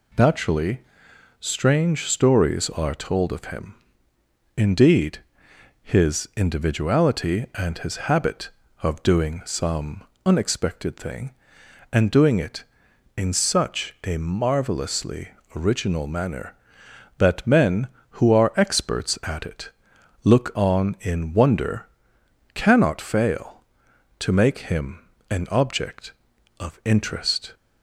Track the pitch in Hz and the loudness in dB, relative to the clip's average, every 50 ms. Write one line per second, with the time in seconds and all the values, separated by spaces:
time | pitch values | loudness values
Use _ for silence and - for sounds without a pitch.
0 | _ _ _ - 120 147 156 - - - 80 78 78 90 123 127 _ _ _ _ | _ _ _ 2 4 4 2 0 -2 -2 -2 0 -2 -4 -6 -8 _ _ _ _
1 | _ - - - _ _ _ _ - - - - - 131 143 151 165 175 160 - | _ -20 -20 -20 _ _ _ _ -10 -10 -8 0 0 2 2 2 2 0 -2 -2
2 | - - - - - 131 131 113 85 73 80 87 - - - - 80 73 71 - | -4 -6 -2 2 4 4 6 6 4 2 0 -4 -6 -6 -4 -4 -4 -4 -4 -8
3 | - - 92 95 92 85 71 - - - - - - 95 104 _ _ _ _ _ | -6 -4 -2 -2 -2 -2 -4 -10 -10 -12 -14 -12 -14 -16 -20 _ _ _ _ _
4 | _ _ _ _ _ _ _ _ _ _ _ - 107 101 95 87 123 156 175 117 | _ _ _ _ _ _ _ _ _ _ _ 0 2 2 6 6 6 6 6 4
5 | 78 76 - - _ _ _ _ _ _ - - - _ _ _ _ - - 98 | 0 -2 -8 -12 _ _ _ _ _ _ -20 -20 -20 _ _ _ _ 0 2 4
6 | 85 78 76 - - - _ 107 98 85 78 76 78 80 73 - 76 80 113 156 | 4 4 0 -4 -8 -8 _ -2 -2 -2 -2 -2 -2 -4 -4 -2 -4 -2 0 2
7 | 170 151 - - - 85 87 104 127 - - - 92 85 82 - - 82 - - | 2 0 0 -2 -4 -2 -2 -4 -4 -8 -8 -6 -6 -6 -6 -8 -10 -10 -10 -8
8 | - - 151 160 - - - _ - - _ _ _ _ _ _ - 82 78 - | -4 -2 -2 0 0 -4 -6 _ -16 -18 _ _ _ _ _ _ -4 -4 -4 -2
9 | _ 95 90 85 80 78 80 85 - - - - - 85 82 78 73 73 76 92 | _ 2 2 2 0 -2 -6 -10 -10 -10 -6 -4 -4 -4 -4 -4 -6 -8 -12 -14
10 | - _ _ _ _ 185 185 147 - - - - - 85 - _ - 85 - - | -18 _ _ _ _ 0 2 2 0 -4 -4 -4 -4 -6 -6 _ -8 -8 -8 -8
11 | - - 64 60 120 139 _ _ _ _ _ - - - - - - _ - 113 | -12 -12 -10 -10 -12 -14 _ _ _ _ _ -20 -20 -20 -20 -20 -16 _ 0 2
12 | 110 104 - 143 151 151 123 92 73 - - - - _ _ _ _ _ _ _ | 2 4 4 4 4 4 2 0 -2 -4 -10 -16 -18 _ _ _ _ _ _ _
13 | _ _ _ - 98 92 90 - - - - 185 147 - - - - - - _ | _ _ _ -6 -4 -2 -2 -2 -2 0 0 0 -2 0 -6 -10 -10 -10 -14 _
14 | - 92 85 80 80 85 92 107 123 123 139 143 131 - 90 65 69 - - - | -6 -6 -4 -4 -2 -4 -2 -2 0 0 0 0 -2 -2 -4 -4 -4 -6 -6 -8
15 | - - - 82 90 - _ _ _ _ - - 78 98 123 - - 104 87 80 | -8 -8 -10 -10 -12 -16 _ _ _ _ -10 -2 0 0 0 0 -2 -4 -4 -2
16 | 73 71 78 87 92 92 76 64 - - _ _ _ _ _ - - - - - | -4 -6 -6 -6 -6 -6 -8 -10 -12 -14 _ _ _ _ _ -20 -20 -20 -20 -20
17 | - _ _ _ 101 90 87 - - 117 135 165 139 95 90 101 131 - _ _ | -20 _ _ _ 4 4 4 2 0 4 4 6 6 4 2 0 -2 -6 _ _
18 | _ _ - - 113 113 113 110 113 110 - - 196 - - - - - 58 62 | _ _ -2 2 4 6 6 6 4 4 4 2 0 2 0 -4 -2 -2 -4 -4
19 | - - - - - - 80 80 - - - - - - _ _ _ _ _ _ | -4 -6 -8 -8 -8 -10 -10 -8 -10 -14 -14 -14 -18 -18 _ _ _ _ _ _
20 | _ _ _ _ _ 104 117 127 - - - 107 101 95 92 95 95 101 98 _ | _ _ _ _ _ 6 6 6 4 -2 -2 0 2 2 2 2 0 -2 -4 _
21 | - 98 85 85 82 80 82 104 123 143 117 78 67 - - 113 - _ _ _ | -6 -4 -4 -4 -4 -2 2 4 4 4 4 0 0 -6 -6 -8 -12 _ _ _
22 | _ _ _ _ _ _ _ _ _ _ _ - - 202 240 247 156 80 76 - | _ _ _ _ _ _ _ _ _ _ _ -2 2 4 4 4 4 2 -2 -6
23 | - - - 107 117 110 78 - - - - _ _ _ _ _ _ _ _ _ | -8 -4 -2 0 0 0 -2 -4 -8 -16 -20 _ _ _ _ _ _ _ _ _
24 | _ _ _ _ - - 92 95 107 139 139 - - - 90 78 71 67 80 - | _ _ _ _ -2 0 2 4 4 2 2 -2 -6 -4 -4 -4 -4 -6 -12 -16
25 | _ _ _ _ _ _ 104 90 87 - 98 120 139 127 - - - - - - | _ _ _ _ _ _ -4 -4 -4 0 0 0 0 0 -2 -6 -8 -8 -10 -18
26 | - - _ _ _ _ _ _ _ _ _ _ 90 80 - _ _ 110 110 107 | -20 -20 _ _ _ _ _ _ _ _ _ _ -12 -12 -12 _ _ 2 2 2
27 | - - - - - - - - - - - _ _ _ _ _ | 2 -2 -10 -6 -4 -4 -4 -4 -8 -12 -20 _ _ _ _ _